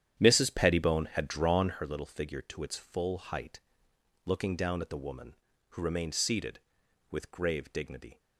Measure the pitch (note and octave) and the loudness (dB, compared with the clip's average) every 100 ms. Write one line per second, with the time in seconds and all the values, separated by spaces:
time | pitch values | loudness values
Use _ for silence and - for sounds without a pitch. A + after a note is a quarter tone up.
0 | _ _ A2+ - C3+ - F2+ E2+ E2 D#2+ | _ _ 6 8 2 4 4 6 4 2
1 | - - D2 D2+ E2 F2 F#2+ - D2+ D2 | 0 -4 -4 0 4 4 2 -2 -6 -6
2 | D2 - D2+ C#2 - - D#2 - - F2+ | -8 -6 -6 -6 -10 -10 -8 -8 -8 -4
3 | F2+ F#2 - C#2+ - - _ _ _ _ | -2 -4 -6 -6 -6 -16 _ _ _ _
4 | _ _ - F#2 G2+ F2+ F2+ F2+ D#2+ D2 | _ _ -4 -2 0 0 0 -2 -4 -6
5 | C#2 C2 A#1+ - _ _ _ - E2 E2+ | -8 -10 -14 -20 _ _ _ -4 -2 0
6 | E2 - - A2 A#1+ - _ _ _ _ | -2 -2 0 0 -2 -12 _ _ _ _
7 | _ D#2 - - F2 D#2 - - D2+ C2+ | _ -8 -8 -2 -2 -2 -6 -8 -8 -12
8 | A1+ - _ | -16 -20 _